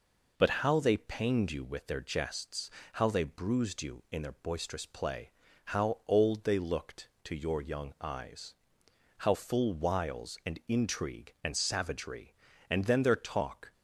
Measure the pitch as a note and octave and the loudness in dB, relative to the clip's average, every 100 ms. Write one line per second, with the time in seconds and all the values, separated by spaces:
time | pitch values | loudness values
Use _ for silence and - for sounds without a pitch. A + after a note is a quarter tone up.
0 | _ _ _ _ G2 - C3+ D#3 C#3 G#2 | _ _ _ _ 2 4 2 4 4 2
1 | - - A#2 B2+ G2 C#2+ B1+ C#2 - C#2 | -2 -4 0 2 0 -2 -6 -8 -4 -6
2 | C2 F2 C#2 - - - - - - - | -2 -2 -2 -6 -10 -10 -10 -16 -16 0
3 | A2+ G2+ D2+ - F2+ B2 A2+ - D2 A#1+ | 2 2 0 -2 0 0 0 -4 -10 -10
4 | _ E2 C#2+ - - E2+ - D#2 - - | _ -6 -6 -8 -6 -4 -6 -10 -12 -4
5 | D#2 B1 - _ _ _ - G2+ G#2+ - | -4 -4 -12 _ _ _ -4 0 0 -2
6 | - G#2 A2 A2 A2 G2+ E2+ E2 - - | 4 6 6 2 2 2 2 -2 -4 -20
7 | - _ - D#2+ D#2+ D#2 C#2 D2 C#2+ - | -20 _ -8 -4 -2 -2 -2 -6 -8 -8
8 | D2+ C2 A#1+ - - _ _ _ _ _ | -8 -8 -10 -14 -16 _ _ _ _ _
9 | _ _ G#2+ F#2+ - B2 A#2+ E2 E2+ F#2 | _ _ 2 2 2 2 2 2 2 2
10 | D#2+ B1 A#1 - F#2 E2 - A#2 A2+ - | 0 -4 -10 -8 -8 -8 0 0 0 -2
11 | D#2 A#1+ - _ - E2+ - G2 F2+ - | -6 -6 -16 _ -4 -2 -2 -2 -2 -6
12 | - B1 - _ - - _ F#2 F#2+ B2+ | -8 -10 -14 _ -20 -20 _ 0 4 6
13 | B2+ A2 - G#2 C#2+ - - _ | 6 4 2 0 0 -6 -20 _